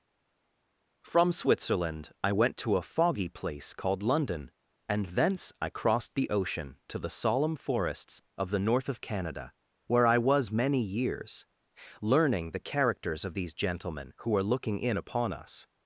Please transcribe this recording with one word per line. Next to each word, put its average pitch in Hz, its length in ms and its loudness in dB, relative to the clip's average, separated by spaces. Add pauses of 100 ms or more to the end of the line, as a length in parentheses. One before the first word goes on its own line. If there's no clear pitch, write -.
(1040)
From 175 280 4
Switzerland 87 800 0 (100)
I 101 100 2
went 110 260 2
to 104 180 2
a 90 40 4
foggy 123 480 0
place 76 460 -6
called 95 260 -2
London, 104 500 -2 (380)
and 104 160 0
thence 135 560 0
I 80 80 -2
crossed - 460 0
the 135 140 0
ocean 85 480 -2 (100)
to - 100 -8
the 85 140 -4
solemn 139 440 0
forests - 680 -2 (140)
of 95 120 -2
the 98 100 0
north 113 300 2
of 123 120 -6
Canada, 78 520 -6 (320)
where 120 220 4
I 117 100 6
was 123 340 2
many 131 300 2
years, 101 640 -2 (560)
learning 107 500 2
the 92 80 -6
characters 110 680 -2
of 90 100 -6
these 90 200 -4
gentlemen 85 640 -4
who 110 200 0
are 98 120 2
looking 110 300 0
in 113 160 0
upon 107 380 -2
us." - 320 -10 (200)